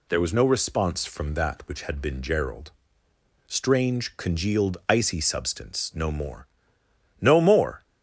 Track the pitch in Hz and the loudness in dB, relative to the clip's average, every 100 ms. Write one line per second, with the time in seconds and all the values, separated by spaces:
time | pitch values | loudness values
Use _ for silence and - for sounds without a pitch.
0 | _ 85 85 107 131 127 - - 92 82 | _ 0 0 2 2 2 0 0 0 -2
1 | - - 76 76 78 - - 73 - 71 | -8 -6 -4 -2 -4 -4 -12 -10 -8 -6
2 | 73 65 67 80 67 53 - _ _ _ | -6 -6 -4 -2 -4 -8 -18 _ _ _
3 | _ _ _ _ _ - - 131 127 123 | _ _ _ _ _ -4 2 2 2 -2
4 | - - 92 82 98 107 98 92 - 113 | -4 -6 -2 0 2 2 2 0 0 2
5 | - 85 - 65 - - 53 - - 80 | 2 -2 -2 -2 -6 -8 -10 -8 -8 -4
6 | 80 76 71 58 - _ _ _ _ _ | -4 -2 -6 -8 -20 _ _ _ _ _
7 | _ _ 113 160 170 208 71 - _ _ | _ _ 4 6 6 6 4 -4 _ _